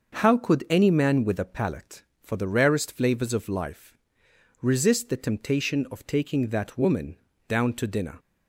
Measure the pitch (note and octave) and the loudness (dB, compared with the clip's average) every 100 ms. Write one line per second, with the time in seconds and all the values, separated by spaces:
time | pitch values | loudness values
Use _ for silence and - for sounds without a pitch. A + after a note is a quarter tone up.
0 | _ - A3 A#3+ - D3+ - E3+ G3+ D#3+ | _ 2 4 4 2 0 2 4 4 4
1 | C#3 C#3 G#2+ G2 F#2 - G#2 D2 _ - | 4 2 2 -2 -4 -4 -6 -6 _ -20
2 | _ _ - G#2 G2 A2 C#3+ D3+ - - | _ _ -8 -4 0 2 4 2 -4 -2
3 | B2 A#2+ A#2+ A#2 - F#2+ D#2 - - _ | 0 0 -2 -4 -4 -6 -6 -10 -20 _
4 | _ _ _ _ _ _ A#2+ C3 F3+ A#3 | _ _ _ _ _ _ 0 2 2 2
5 | - B2+ - G#2+ - C#3 - C#3+ C3 - | -2 -6 -4 -4 -2 -2 0 -4 -4 -10
6 | - D3 C#3+ D3 A#2 A2 G#2 - F#3 A#2 | -4 -4 -2 -2 -2 -4 -4 -2 0 0
7 | C#2+ - _ _ _ A2+ A#2+ A#2+ A2+ G#2 | -4 -14 _ _ _ -2 -2 -4 -4 -4
8 | E2 C#2+ _ _ | -6 -10 _ _